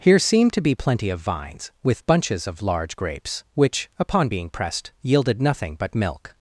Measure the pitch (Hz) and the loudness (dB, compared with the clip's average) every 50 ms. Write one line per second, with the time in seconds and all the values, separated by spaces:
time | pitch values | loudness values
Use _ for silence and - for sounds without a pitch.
0 | - 180 190 180 - - 220 220 233 240 - 214 151 156 131 - - 143 123 110 | 8 6 6 6 6 4 4 4 4 4 2 2 0 0 0 2 0 0 0 0
1 | 110 98 92 85 80 104 87 78 71 71 78 - - - _ _ - 131 113 - | 0 -4 -4 -2 -4 -4 -4 -4 -8 -12 -14 -16 -18 -18 _ _ 0 0 0 0
2 | _ - 160 170 - - 104 85 - 98 85 80 107 98 87 82 82 82 - - | _ 2 2 2 2 -2 -6 -6 -6 -8 -8 -4 -4 -2 -2 -2 -4 -6 -6 -6
3 | 98 82 73 69 _ - - - _ _ _ 147 143 131 - - - _ _ - | -6 -6 -6 -8 _ -12 -12 -12 _ _ _ 2 2 2 2 -4 -8 _ _ -6
4 | 185 - - 196 156 117 104 90 85 80 - - 101 82 - - _ - _ _ | -4 0 0 0 0 0 -2 -4 -6 -8 -6 -6 -6 -6 -6 -8 _ -14 _ _
5 | - 131 135 143 127 127 110 107 135 147 139 - - 80 76 - 101 92 - 117 | 0 2 2 2 4 0 0 0 0 0 0 -2 -6 -8 -6 -6 -6 -4 -2 -2
6 | 104 87 65 - _ - _ _ _ _ | -2 -2 -4 -8 _ -20 _ _ _ _